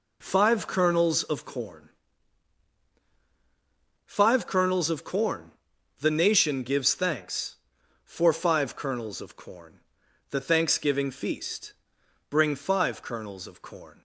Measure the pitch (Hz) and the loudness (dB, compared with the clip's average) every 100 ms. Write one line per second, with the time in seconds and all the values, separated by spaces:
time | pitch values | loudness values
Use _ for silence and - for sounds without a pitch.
0 | _ _ - 190 214 226 - 190 180 170 | _ _ 0 4 4 4 0 2 4 4
1 | 170 151 - 143 - 131 107 80 - _ | 2 2 -2 -4 -4 -8 -8 -12 -20 _
2 | _ _ _ _ _ _ _ _ _ _ | _ _ _ _ _ _ _ _ _ _
3 | _ _ _ _ _ _ _ _ _ _ | _ _ _ _ _ _ _ _ _ _
4 | _ - 208 247 - 185 185 185 156 156 | _ 2 4 4 2 0 2 0 0 -4
5 | - 196 220 98 82 _ _ _ _ _ | -4 -2 -2 -4 -10 _ _ _ _ _
6 | 156 156 190 208 156 135 123 139 127 - | 0 4 4 4 2 -2 -2 0 0 -2
7 | 180 123 90 - - - _ _ _ _ | -2 -4 -6 -8 -8 -14 _ _ _ _
8 | _ - 170 - 175 156 131 - 139 123 | _ 2 2 4 2 2 0 -4 -4 -4
9 | 110 98 98 - - 90 82 90 _ _ | -4 -8 -12 -14 -16 -16 -18 -20 _ _
10 | _ _ _ 135 - 165 165 - 147 135 | _ _ _ -6 0 0 2 0 0 0
11 | 139 - 202 139 - - - _ _ _ | -2 -4 -4 -4 -8 -12 -14 _ _ _
12 | _ _ _ 147 151 139 - 190 147 110 | _ _ _ 2 2 0 0 0 0 -2
13 | - 117 107 95 92 90 - 98 80 78 | -8 -8 -6 -10 -12 -16 -16 -16 -16 -20